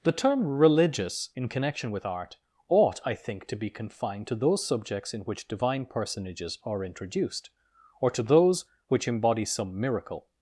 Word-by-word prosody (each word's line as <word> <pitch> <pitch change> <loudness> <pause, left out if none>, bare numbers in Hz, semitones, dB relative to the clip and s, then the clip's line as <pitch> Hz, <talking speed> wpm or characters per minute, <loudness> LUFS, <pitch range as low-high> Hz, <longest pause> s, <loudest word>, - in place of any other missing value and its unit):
The 165 - +5
term 270 - +2
"Religious," 150 - +4
in 125 -2 -4
connection 135 0 -2
with 100 -2 -6
art, 90 -1 -6 0.3
ought, - - +5
I - - -1
think, 95 - -10
to - - -5
be 105 0 -5
confined 105 -1 -7
to 125 - -2
those 155 - +2
subjects 105 -3 -3
in 115 -3 -8
which 105 0 -7
Divine 125 +4 -1
personages 90 -7 -6
are 100 -3 -4
introduced, 95 +1 -5 0.5
or - - +3
to 125 - -1
those 170 +8 +6 0.2
which 130 -1 +1
embody 115 -1 +2
some 100 -3 -3
miracle. 125 -1 -3
115 Hz, 165 wpm, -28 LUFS, 100-135 Hz, 0.5 s, those